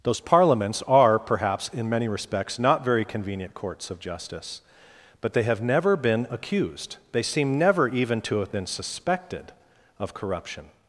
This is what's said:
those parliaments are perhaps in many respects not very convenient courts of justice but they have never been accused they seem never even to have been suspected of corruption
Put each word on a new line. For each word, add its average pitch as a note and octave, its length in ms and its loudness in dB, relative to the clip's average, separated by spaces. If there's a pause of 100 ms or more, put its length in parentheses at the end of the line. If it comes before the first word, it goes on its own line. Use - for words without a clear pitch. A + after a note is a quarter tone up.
those A#2+ 160 0
parliaments B2+ 680 4
are B2+ 320 8
perhaps G2+ 520 -2
in A2+ 160 -6
many A#2 200 0
respects G2+ 500 -4
not C#3 260 2
very A#2+ 220 2
convenient G2 480 -8
courts - 380 -10
of F2 80 -10
justice - 640 -12 (600)
but A2 120 -4
they A#2+ 100 4
have G#2+ 180 0
never D#3+ 340 2
been B2 340 0
accused B2 680 -6 (160)
they A#2+ 100 0
seem C#3 360 0
never E3+ 280 4
even A#2+ 360 -2
to G#2+ 180 -2
have G2 100 -4
been F#2+ 160 -4
suspected - 840 -6 (460)
of G2 160 -6
corruption E2+ 560 -8 (180)